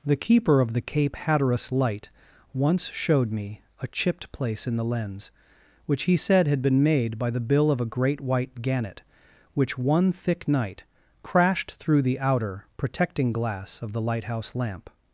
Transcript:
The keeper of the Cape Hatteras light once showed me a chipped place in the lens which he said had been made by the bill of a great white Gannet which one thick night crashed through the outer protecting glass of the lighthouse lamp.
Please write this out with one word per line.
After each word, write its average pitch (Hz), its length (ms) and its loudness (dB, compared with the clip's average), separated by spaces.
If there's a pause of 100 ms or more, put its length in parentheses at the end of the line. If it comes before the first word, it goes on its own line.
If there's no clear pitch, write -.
The 143 120 2
keeper 170 460 4
of 113 120 0
the 120 80 0
Cape 147 340 -2
Hatteras 139 560 0
light 123 380 -2 (460)
once 147 340 0
showed 131 420 0
me 104 300 -6 (200)
a - 60 -8
chipped - 440 -4
place 113 340 -4
in 117 100 -2
the 117 100 -2
lens 107 440 -4 (560)
which 143 180 -2
he 180 140 4
said 185 320 4
had 143 140 2
been 131 220 4
made 123 340 2
by 120 120 -2
the 120 100 -2
bill 143 300 2
of 127 120 0
a 117 40 0
great 131 360 -2
white 127 400 -2
Gannet 123 400 -4 (540)
which 131 220 0
one 165 360 2
thick - 340 -4
night 123 380 -2 (360)
crashed 180 500 0
through 147 300 2
the 127 160 0
outer 117 460 -2 (140)
protecting 131 560 -2
glass 110 480 -6
of 110 100 -8
the 113 80 -4
lighthouse 117 560 -4
lamp. 107 340 -6 (240)